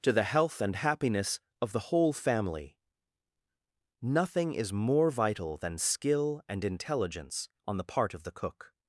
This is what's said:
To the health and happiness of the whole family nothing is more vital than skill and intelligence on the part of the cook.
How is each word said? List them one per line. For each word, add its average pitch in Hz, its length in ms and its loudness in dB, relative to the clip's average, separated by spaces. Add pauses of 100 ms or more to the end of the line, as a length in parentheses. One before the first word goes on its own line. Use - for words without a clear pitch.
To 131 100 6
the 110 120 4
health 147 400 2
and 98 140 0
happiness 127 640 0 (200)
of 110 140 -2
the - 180 -2
whole 170 220 4
family 90 640 -2 (1200)
nothing 165 540 0
is 101 180 -2
more 135 380 4
vital 104 480 -2
than 82 180 -6
skill 147 720 0
and 98 160 -4
intelligence 92 880 -4 (180)
on 101 80 -2
the 92 80 -2
part - 300 -2
of 82 100 -14
the 85 80 -8
cook. - 400 -8 (160)